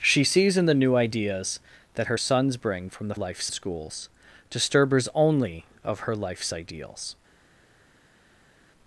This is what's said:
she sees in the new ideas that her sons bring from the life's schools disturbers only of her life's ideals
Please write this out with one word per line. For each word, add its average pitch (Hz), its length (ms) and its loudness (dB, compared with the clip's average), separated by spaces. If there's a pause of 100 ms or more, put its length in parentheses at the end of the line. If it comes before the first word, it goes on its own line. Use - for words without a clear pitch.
she - 200 4
sees 190 340 4
in 180 80 4
the 160 80 6
new 131 220 4
ideas 110 640 0 (340)
that 113 140 -2
her 117 100 0
sons 131 400 2
bring 95 340 -4
from 107 200 -10
the 101 100 -6
life's 95 380 -6
schools 80 600 -8 (400)
disturbers 131 640 2
only 139 540 2 (180)
of 107 160 -4
her 117 140 -4
life's 92 380 -6
ideals 82 640 -12 (1700)